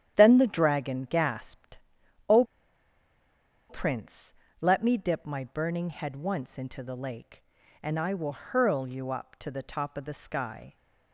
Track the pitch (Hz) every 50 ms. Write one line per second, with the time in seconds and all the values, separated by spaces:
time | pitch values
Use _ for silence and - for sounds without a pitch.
0 | _ _ _ - 208 220 247 254 269 208 - 165 165 151 147 143 123 139 127 131
1 | 131 - - 165 160 139 117 110 - - - _ _ _ - - _ _ _ _
2 | _ _ _ _ - - 214 233 254 _ _ _ _ _ _ _ _ _ _ _
3 | _ _ _ _ _ _ _ _ _ _ _ _ _ _ - - - 160 131 113
4 | 104 - - - - - _ - _ _ _ _ 160 180 190 - - 240 247 214
5 | - 180 165 - _ 151 147 139 131 123 _ 156 160 170 170 175 175 175 151 -
6 | 160 147 131 139 151 190 202 156 127 - - - 131 131 - - 123 127 127 123
7 | 131 131 117 113 - _ - - _ _ _ _ _ _ _ _ - 151 151 160
8 | 160 180 202 180 160 143 135 - - - - 254 254 214 156 135 131 127 127 131
9 | 131 131 131 123 - _ - _ - 151 127 139 127 - - 151 143 143 _ 147
10 | 135 147 139 - - - - 139 127 110 - - 117 131 _ _ _ _ _ _
11 | _ _